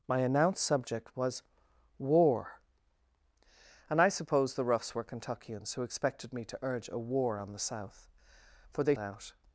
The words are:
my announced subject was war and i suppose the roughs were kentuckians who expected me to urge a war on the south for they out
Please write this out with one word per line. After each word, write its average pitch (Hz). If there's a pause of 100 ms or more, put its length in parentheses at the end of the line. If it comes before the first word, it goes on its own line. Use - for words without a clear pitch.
my 127
announced 139
subject 123
was 127 (560)
war 139 (1300)
and 156
i 190
suppose 143
the 131
roughs 120
were 117
kentuckians 117
who 127
expected -
me 120
to -
urge 127
a -
war 120
on 101
the 101
south - (600)
for 151
they 147
out 101 (200)